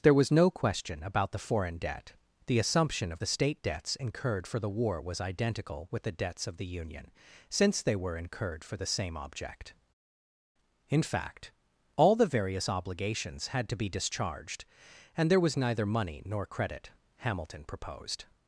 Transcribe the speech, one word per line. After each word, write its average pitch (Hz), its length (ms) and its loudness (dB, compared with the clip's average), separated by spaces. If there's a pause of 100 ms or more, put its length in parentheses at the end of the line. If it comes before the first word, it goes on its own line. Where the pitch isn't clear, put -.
There 151 100 10
was 139 180 8
no 165 180 8
question 87 540 -2
about 98 280 0
the - 60 -6
foreign 92 400 -2
debt. - 360 -6 (340)
The 123 100 4
assumption 113 540 2
of 82 100 -8
the 107 80 -4
State - 360 0
debts - 340 -4
incurred 110 500 -4
for 113 140 -4
the 107 80 -2
war 98 320 0
was 85 200 -6
identical 92 720 -4
with 117 120 -4
the 104 100 -4
debts 87 340 -4
of 87 100 -8
the 98 100 -6
Union, 78 440 -8 (380)
since - 340 2
they 107 140 2
were 90 200 -2
incurred 85 460 -6
for - 140 -10
the - 100 -6
same 87 300 -4
object. - 580 -10 (1120)
In 151 160 2
fact, - 480 -6 (460)
all 185 180 8
the 226 120 6
various 95 420 0
obligations 92 800 -4
had 123 200 -2
to 107 80 -2
be 104 120 -2
discharged, - 760 -4 (520)
and 160 120 4
there 185 120 6
was 160 160 2
neither 120 280 2
money 101 420 -2
nor 101 200 -4
credit. - 440 -6 (260)
Hamilton 82 480 -6
proposed - 640 -10 (200)